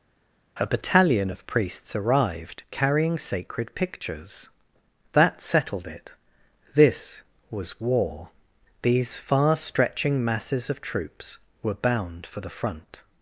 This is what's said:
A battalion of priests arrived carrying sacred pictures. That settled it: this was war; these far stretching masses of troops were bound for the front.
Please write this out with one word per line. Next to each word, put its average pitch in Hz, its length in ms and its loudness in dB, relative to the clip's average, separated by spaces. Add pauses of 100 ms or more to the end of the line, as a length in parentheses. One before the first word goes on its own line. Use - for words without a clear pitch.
(600)
A 113 60 2
battalion 123 640 4
of - 180 -8
priests - 500 -4
arrived 101 760 0
carrying 156 480 0
sacred - 560 -6
pictures. - 760 -8 (640)
That - 280 4
settled 101 460 0
it: - 260 -14 (640)
this - 480 4 (260)
was 98 320 -8
war; 98 480 0 (540)
these 123 340 2
far 147 400 2
stretching - 680 0
masses 117 460 -2
of 135 100 -4
troops - 600 -8 (240)
were 107 100 -2
bound 95 540 -2
for - 140 -10
the - 120 -10
front. - 480 -8 (220)